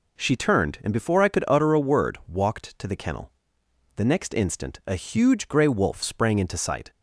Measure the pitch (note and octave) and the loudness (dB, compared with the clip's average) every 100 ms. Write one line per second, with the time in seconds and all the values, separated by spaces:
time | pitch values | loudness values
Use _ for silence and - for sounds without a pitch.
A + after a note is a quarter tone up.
0 | _ _ - - - F3 D2+ - - A2 | _ _ -2 0 2 2 2 -2 -4 -4
1 | - F3+ G3+ - - C#3+ D#3 D#3 C#3 C#3 | 0 2 2 0 2 2 4 2 2 2
2 | C2+ - - F2 G2 - - - G2 F#2+ | 0 -4 -8 -2 -2 -2 -16 -12 -8 -6
3 | - C#2 - _ _ _ _ _ _ - | -6 -8 -10 _ _ _ _ _ _ -2
4 | A2 F3 - - F#2 - C2 - - F#2 | 0 0 -2 -2 -2 -2 -10 -10 -6 -6
5 | - A3 B3 B3+ - D3 D3+ G#2+ F#2+ - | -4 2 2 2 0 2 2 2 0 -2
6 | - - A2+ G#2 F#2 - - B1+ - _ | -10 0 2 2 0 -4 -6 -8 -10 _